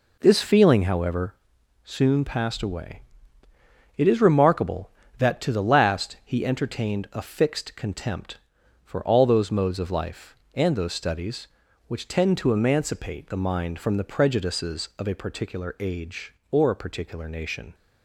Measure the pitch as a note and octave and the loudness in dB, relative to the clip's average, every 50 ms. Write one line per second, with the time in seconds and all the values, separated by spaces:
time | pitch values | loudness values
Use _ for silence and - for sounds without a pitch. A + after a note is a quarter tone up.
0 | _ _ _ _ - F#3+ G#3+ - - - G#3 G#3+ G#3+ F3 B2+ G#2 F2 F#2+ F#2+ F2 | _ _ _ _ 6 6 6 6 2 2 6 6 8 8 8 6 4 2 0 0
1 | E2+ F2 E2+ F2 F2+ F#2+ _ _ _ _ _ _ _ _ _ _ _ - - - | -2 -2 -2 -4 -6 -6 _ _ _ _ _ _ _ _ _ _ _ -18 -2 0
2 | C#3 C3 C#3 C#3+ C#3+ - - B2 A2+ A2+ - - A2+ G#2 F2 E2 - - - - | 2 2 4 2 0 -2 -2 -4 -4 -4 -4 -6 -6 -6 -6 -8 -10 -12 -18 -20
3 | - _ - - - _ _ _ _ - _ _ _ _ _ _ _ _ _ - | -20 _ -20 -20 -20 _ _ _ _ -20 _ _ _ _ _ _ _ _ _ 2
4 | D3 F#3 A#3 A3+ A#3 F3+ D3+ C#3+ C#3+ D#3+ E3 - A2 - F2+ F#2 G2 - _ _ | 2 2 4 6 4 4 6 8 6 6 4 2 -2 -4 -4 -8 -10 -14 _ _
5 | _ _ - - B2+ A#2+ A#2 - - D3 A#2 G#2+ G2 A2 C3+ D3 A#2+ G2+ G2 F#2 | _ _ -4 0 0 0 0 0 -4 -2 -2 -2 2 4 6 6 6 4 2 -2
6 | - - - - _ _ - A#2 - B2+ B2+ - D3 - - - A#2 G#2+ G#2 G2+ | -6 -10 -12 -20 _ _ -4 -2 -2 -2 -2 -4 -4 -6 -4 -4 -4 -2 -2 -4
7 | G2 - - A2 - - - - D#3 D3+ - - - - - - - G#2+ F#2 - | -6 -8 -10 -12 -12 -12 0 0 0 0 0 -8 -14 -14 -12 -8 -8 -6 -6 -6
8 | - A2+ F#2+ E2+ - - - - _ _ _ _ _ _ _ _ _ _ - F2+ | -6 -6 -6 -6 -10 -14 -20 -20 _ _ _ _ _ _ _ _ _ _ -8 -6
9 | - - A2 B2 C3 A#2+ A#2 A2 G#2 - G#2+ G2+ F#2+ F#2+ F#2 F#2+ F2+ F#2 F#2 E2 | 0 2 4 4 6 6 4 2 2 0 0 0 0 0 -2 -4 -4 -4 -4 -4
10 | D#2+ D#2+ E2+ - - - _ _ _ _ _ B2 D3+ F3+ D#3 G#2+ E2+ F2 - - | -4 -6 -12 -16 -20 -20 _ _ _ _ _ 0 0 0 0 0 -2 -4 -6 -6
11 | - F2+ E2 D#2+ E2+ G#2 B2+ - - _ _ _ _ _ _ _ _ _ A#2+ - | -4 -4 -4 -4 -6 -8 -10 -12 -16 _ _ _ _ _ _ _ _ _ -10 -10
12 | - _ - F3+ F#3 G3 F#3 - - C3+ A2+ G#2 A2 B2+ C#3 D3+ D3 - A#2 - | -10 _ 0 0 2 2 0 2 2 2 2 2 2 2 2 0 0 -4 -8 -8
13 | - A#2 - - - _ - F#2+ F#2+ F#2 F#2 F2+ F2 E2+ E2+ - - A2+ G2+ G2+ | -8 -10 -10 -12 -10 _ -6 -4 -2 -2 -2 -2 -2 -4 -6 -4 -2 -2 -2 -2
14 | G2 - - - C#3+ C#3+ B2 G#2+ F2+ F2 - - - E2+ D#2+ D2+ - - _ - | -4 -6 0 0 0 2 2 -2 -2 -2 -6 -4 -6 -8 -8 -8 -10 -12 _ -8
15 | G#2 G#2 F#2+ - - G2 - - A#2 - - F#2 F2+ F2 - - G2+ F#2+ F2+ F2 | -6 -6 -6 -6 -8 -10 -8 -8 -10 -8 -8 -8 -8 -8 -8 -6 -6 -6 -4 -6
16 | E2 E2+ F2 - - - _ _ _ _ - D3 D#3 C3 G2 - - F#2 - - | -8 -10 -12 -16 -16 -18 _ _ _ _ 2 2 2 2 0 -2 -6 -10 -8 -8
17 | E2+ - - E2 D#2+ D#2+ D#2+ D#2+ D#2+ - - - G#1+ - - _ _ _ _ _ | -10 -10 -10 -12 -10 -10 -8 -8 -8 -8 -10 -12 -12 -18 -20 _ _ _ _ _